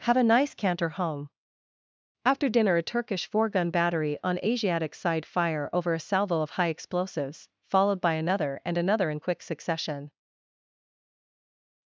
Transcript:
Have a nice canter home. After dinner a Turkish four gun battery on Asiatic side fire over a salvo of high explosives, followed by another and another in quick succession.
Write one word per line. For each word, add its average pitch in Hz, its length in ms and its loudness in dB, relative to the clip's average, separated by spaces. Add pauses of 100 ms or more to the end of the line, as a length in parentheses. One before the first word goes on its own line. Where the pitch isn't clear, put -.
Have 233 120 4
a 254 60 4
nice 240 320 4
canter 175 340 0
home. 156 400 -4 (960)
After 277 240 2
dinner 214 260 4
a 170 60 4
Turkish 226 460 -4
four 220 220 0
gun 180 200 0
battery 165 540 0
on 180 200 -2
Asiatic 175 520 -2
side 165 320 -2
fire 160 440 -2
over 170 220 0
a 160 60 -2
salvo 185 420 0
of 151 100 -2
high 175 180 0
explosives, 165 800 -6 (120)
followed 196 400 2
by 170 120 2
another 160 520 -2
and 170 140 -2
another 180 320 0
in 151 80 -4
quick 170 260 -4
succession. 147 720 -6 (1800)